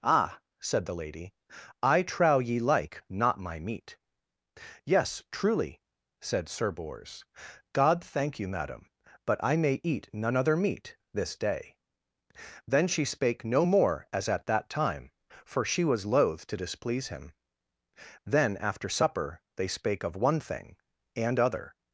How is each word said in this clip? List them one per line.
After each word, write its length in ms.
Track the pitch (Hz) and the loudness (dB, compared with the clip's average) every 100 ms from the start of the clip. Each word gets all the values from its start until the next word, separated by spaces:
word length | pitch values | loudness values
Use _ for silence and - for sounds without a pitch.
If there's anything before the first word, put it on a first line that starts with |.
Ah, 380 | 123 156 78 - _ _ | 4 2 2 -6 _ _
said 280 | - 120 90 | -2 -2 -2
the 80 | |
lady, 360 | 87 78 80 92 _ _ - - - | -6 -8 -10 -14 _ _ -20 -20 -2
I 180 | 127 160 | 4 4
trow 380 | 180 - 165 139 | 2 2 4 6
ye 200 | 120 120 | 2 0
like 440 | 120 143 76 - _ | 2 2 0 -12 _
not 320 | 95 120 - | 0 0 0
my 200 | 90 82 | -6 -8
meat. 400 | 87 110 - - _ _ _ _ _ - - - | -6 -8 -10 -20 _ _ _ _ _ -20 -20 -16
Yes, 400 | - 180 - - _ | 2 2 2 -8 _
truly, 480 | - 202 208 78 - _ _ _ _ | -2 0 0 -2 -8 _ _ _ _
said 300 | - 104 80 | -4 -4 -4
Sir 220 | - 107 | -4 -4
Bors, 520 | 90 78 58 - - _ - - - _ | -4 -10 -10 -14 -20 _ -20 -20 -20 _
God 320 | - 143 170 | 2 4 4
thank 360 | - 147 143 - | -2 -2 -2 -4
you, 80 | 95 | -4
madam, 420 | 92 71 60 - _ _ - - | -4 -6 -8 -16 _ _ -8 -2
but 120 | 107 | 0
I 140 | 117 160 | 2 2
may 220 | 151 135 | 2 0
eat 260 | 170 135 - | -2 -4 -4
none 240 | 107 113 | -4 0
other 220 | 127 143 156 | 2 2 2
meat 400 | 196 107 - - _ | 0 -2 -10 -20 _
this 240 | 101 87 - | -4 -4 -2
day. 400 | 107 85 - _ _ _ _ _ _ - - - - | -2 -2 -8 _ _ _ _ _ _ -20 -20 -18 0
Then 200 | 139 175 | 2 2
she 180 | - | 0
spake 400 | 139 - 127 120 | -2 0 0 0
no 180 | 113 127 | 0 2
more 460 | 175 196 123 76 - | 4 4 4 0 -4
as 160 | 98 98 | -4 -2
at 160 | 95 - | -2 0
that 240 | 110 - | -2 -2
time, 420 | 151 147 73 65 _ _ - | -2 -2 -2 -12 _ _ -20
for 220 | _ 135 110 | _ -2 0
she 180 | - | 0
was 220 | 170 113 101 | 2 2 2
loath 420 | 131 107 80 - | 4 4 0 -8
to 100 | 87 | -6
displease 520 | 87 - 120 123 127 | -6 -6 -4 -4 -6
him. 240 | 73 76 _ _ _ _ _ _ _ - - - | -10 -12 _ _ _ _ _ _ _ -20 -18 0
Then 300 | 143 123 95 | 2 2 0
after 320 | 104 - 98 | -4 -4 -6
supper 540 | - - - 73 85 _ - | 0 2 0 -6 -8 _ -6
they 100 | 95 | -4
spake 360 | - 110 101 | -2 -4 -2
of 120 | 90 92 | -4 0
one 240 | 127 160 | 2 2
thing 380 | - - - - _ _ _ | -4 -10 -10 -20 _ _ _
and 240 | - 113 120 | -4 0 2
other. 380 | 123 90 - _ _ | 2 0 -10 _ _